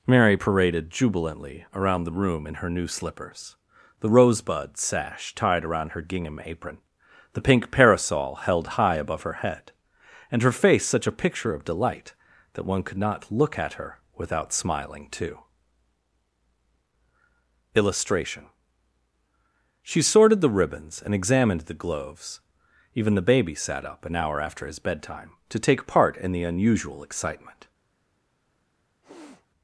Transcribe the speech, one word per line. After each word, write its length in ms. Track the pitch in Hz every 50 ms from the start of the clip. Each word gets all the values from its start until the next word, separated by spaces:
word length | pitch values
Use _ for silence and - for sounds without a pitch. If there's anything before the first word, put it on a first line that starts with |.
| _
Mary 280 | - 127 123 117 107 98
paraded 560 | 92 - 110 98 95 92 87 82 82 80 80
jubilantly 760 | - - 131 120 92 87 82 80 76 73 73 69 67 - - _ -
around 320 | 98 98 98 92 90 85
the 60 | 82
room 360 | 80 95 101 95 85 78 76
in 100 | 78 78
her 140 | - - 87
new 180 | 87 90 87
slippers, 680 | 82 - - 87 82 - - 80 - - - - - _ _ _ _ _ _ _ _ _ _
the 100 | - 110
rosebud 680 | 110 123 123 123 113 104 - - 85 78 71 - _
sash 560 | - - - 104 85 71 - - - - - -
tied 300 | - - 98 90 85 80
around 260 | 80 82 80 78 80
her 120 | - 87
gingham 380 | 78 87 98 92 85 76 76 78 -
apron, 340 | 80 82 _ - 76 - - _ _ _ _ _ _ - - _ _ _
the 80 | 113
pink 300 | - - 131 120 - -
parasol 640 | - - 131 113 98 87 - - 85 73 67 65 69
held 320 | - - - 92 85 82
high 280 | - - - 110 92 85
above 280 | 78 73 - 78 78 -
her 100 | 80 -
head, 380 | - - 101 78 - _ - _ _ _ _ _ _ _ - - - - _
and 120 | - 117
her 100 | 117 131
face 340 | 120 - - 202 156 107 -
such 220 | - - 117 -
a 40 | 110
picture 420 | - - - 175 - - - 117 80
of 100 | 71 -
delight 500 | - 82 85 120 120 78 76 _ - _ _ _ _ _ _ _ _ _
that 120 | - -
one 180 | 92 95 95 90
could 140 | - 101
not 340 | 98 101 107 101 - - -
look 260 | 104 117 151 147 -
at 160 | - 80 73 -
her 260 | - 73 73 - _ _ _ _
without 360 | - 85 82 80 78 73 -
smiling, 560 | - - - 87 78 71 71 76 76 73 73 -
too. 300 | - - 92 73 - - _ _ _ _ _ _ _ _ _ _ _ _ _ _ _ _ _ _ _ _ _ _ _ _ _ _ _ _ _ _ _ _ _ _ _ _ _ _ _ _ _ _ _ _ _ _ _
ILLUSTRATION: 720 | 110 104 101 90 - - - 104 87 78 - - - - - _ _ _ _ _ _ _ _ _ _ _ _ _ _ _ _ _ _ _ _ _ _ _ _ _ _ _
"SHE 180 | - - 165
SORTED 400 | 143 - - 214 220 220 220 196
THE 80 | 170 135
RIBBONS 500 | 104 95 87 76 - 76 78 78 - -
AND 120 | - 110 104
EXAMINED 480 | 98 92 98 131 131 127 110 92 80
THE 140 | 78 - 82
GLOVES." 640 | 78 - 87 80 73 67 67 73 - - - - - _ _ _ _ _ _ _ _ _ _ _
Even 200 | 123 107 110 104
the 80 | 98
baby 320 | 87 117 127 135 104 82 76
sat 320 | - - - 76 67 67
up 180 | 69 71 _ -
an 120 | 82 82
hour 260 | 87 82 76 76 73
after 240 | 73 - - - -
his 140 | 71 78 -
bedtime, 520 | _ 95 82 76 - - 78 73 76 80 _ _ _ _
to 100 | - 110
take 260 | - - 135 - -
part 320 | - - 170 117 80 -
in 140 | - - 92
the 120 | 90 87 87
unusual 600 | 87 87 90 101 117 117 92 - 73 67 71 73
excitement. 640 | _ - - - 87 - - - - - _ - _ _ _ _ _ _ _ _ _ _ _ _ _ _ _ _ _ _ _ _ _ _ _ _ _ _ _ _ _ 381 349 302 294 269 _ _ _ _ _